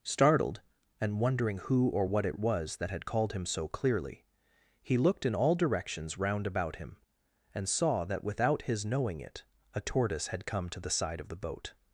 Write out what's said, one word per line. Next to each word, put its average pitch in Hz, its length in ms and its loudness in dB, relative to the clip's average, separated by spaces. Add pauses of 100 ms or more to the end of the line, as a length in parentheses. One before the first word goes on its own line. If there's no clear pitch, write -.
Startled, - 580 4 (380)
and 104 200 0
wondering 117 400 2
who 127 300 2
or 98 160 2
what 101 220 2
it 95 140 -2
was 101 380 0
that 87 120 -4
had 90 160 -6
called 110 280 0
him 90 120 -4
so 80 220 -4
clearly, 101 560 -2 (580)
he 123 160 2
looked 156 280 2
in 113 100 2
all 139 200 4
directions 90 640 -2
round 101 300 0
about 90 280 -2
him - 220 -12 (560)
and 98 140 -4
saw 123 380 2
that 92 180 -2
without 120 400 0
his 107 220 -2
knowing 107 340 -2
it - 240 -14 (300)
a 120 80 -2
tortoise 107 460 -2
had - 180 -6
come 90 240 -2
to - 100 -8
the 87 100 -8
side 82 300 -2
of 73 80 -10
the 82 80 -8
boat. - 380 -8 (200)